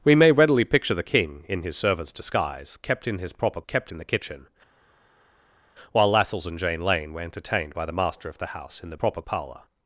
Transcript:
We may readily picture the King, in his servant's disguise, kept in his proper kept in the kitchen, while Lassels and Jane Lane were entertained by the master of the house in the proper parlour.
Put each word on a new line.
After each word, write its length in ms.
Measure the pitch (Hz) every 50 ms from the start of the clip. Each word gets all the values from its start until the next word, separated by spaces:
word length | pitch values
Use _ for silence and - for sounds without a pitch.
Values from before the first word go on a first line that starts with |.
| _
We 120 | 147 147
may 160 | 151 165 165
readily 340 | 147 139 156 151 143 120 110
picture 300 | - - 139 - - 104
the 80 | 85 -
King, 400 | - - 123 87 76 71 71 78
in 140 | - 98 90
his 160 | 82 87 78
servant's 340 | - - 104 95 82 78 -
disguise, 640 | - - - - - 104 82 73 69 67 73 - -
kept 300 | - - - 131 - -
in 120 | 127 104 90
his 140 | 92 85 -
proper 280 | - - 107 - 87
kept 300 | - - - 127 - -
in 60 | 90 80
the 60 | 80
kitchen, 440 | - - 107 - - 73 69 67 _ _ _ _ _ _ _ _ _ _ _ _ _ _ _ _ _ _ _ _ _ _ _ _ _ _ - - _
while 180 | _ 113 104 101
Lassels 360 | 104 107 98 - - 92 82
and 120 | 90 82 82
Jane 220 | 92 87 85 80
Lane 320 | 87 95 92 80 76 78
were 80 | 78 82
entertained 540 | 85 85 - 92 - - 113 98 78 73 -
by 100 | 85 80
the 80 | 80
master 360 | 80 90 92 82 - - - 80
of 100 | - -
the 160 | 87 - -
house 280 | 85 71 - - -
in 80 | - 85
the 60 | -
proper 280 | - - 110 - 87 -
parlour. 380 | - 107 90 78 65 - - - _ _ _ _